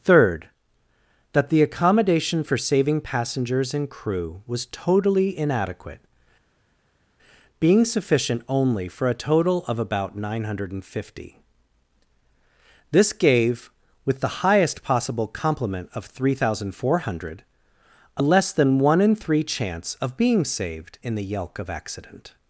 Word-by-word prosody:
Third, - - +6 0.9
that 145 -1 +2
the 160 -1 +5
accommodation 170 -1 +3
for 140 -2 -1
saving 145 +4 +1
passengers 125 +1 -3
and 145 -1 -3
crew 90 -6 -7
was 120 +1 -5
totally 195 0 +2
inadequate, 120 -12 -4 1.6
being 190 +8 +6
sufficient 155 - 0
only 130 -9 0
for 90 +10 -3
a 120 - +1
total 165 +8 +1
of 120 0 -3
about 100 -3 -4
nine 105 +2 -5
hundred 100 -3 -6
fifty. - - -12 1.5
This 200 +7 +5
gave, 120 -1 +2 0.4
with 135 0 -1
the - - -3
highest 190 -4 +3
possible 115 -2 -1
complement 115 - -4
of 105 -4 -9
three 135 +5 -1
thousand 105 -5 -2
four 130 - 0
hundred, 85 - -9 0.7
a 140 - 0
less 185 +7 +4
than 135 -3 +3
one 150 +6 +5
in 210 +2 +5
three 155 -6 0
chance 90 - -5
of 130 -1 -5
being 230 -7 +3
saved 85 - -6
in 115 -3 -5
the 105 - -5
yelk 95 -3 -7
of - - -9
accident. - - -11
135 Hz, 135 wpm, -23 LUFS, 105-160 Hz, 1.6 s, Third